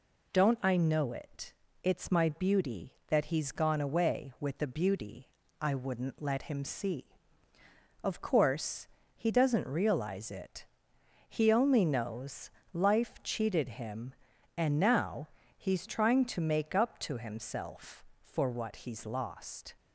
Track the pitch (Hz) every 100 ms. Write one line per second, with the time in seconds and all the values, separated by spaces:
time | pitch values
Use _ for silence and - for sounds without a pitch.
0 | _ _ _ 185 202 240 190 185 160 156
1 | 131 123 - - - _ _ _ 185 180
2 | - 180 165 151 185 202 139 104 - _
3 | _ 156 - 160 143 - 156 151 143 160
4 | 170 113 131 - 143 - 143 143 185 196
5 | 104 95 - _ _ _ 151 139 131 120
6 | 131 - 143 135 - 143 143 - 196 156
7 | - _ _ _ _ _ - - _ _
8 | 202 - - 247 147 151 - - - _
9 | _ _ 226 240 262 208 - 151 214 165
10 | 107 98 110 95 - - - _ _ _
11 | _ _ _ - 220 220 285 254 170 135
12 | 117 113 135 - - - _ 165 196 220
13 | 240 - - - 220 180 131 110 113 107
14 | 123 - _ _ _ - 156 147 202 226
15 | 98 165 151 - _ _ - 185 - -
16 | 214 254 247 - 160 156 151 185 233 -
17 | - 120 113 110 - 117 85 87 - -
18 | - - - - 131 120 110 - 127 113
19 | 110 127 110 85 - - - - _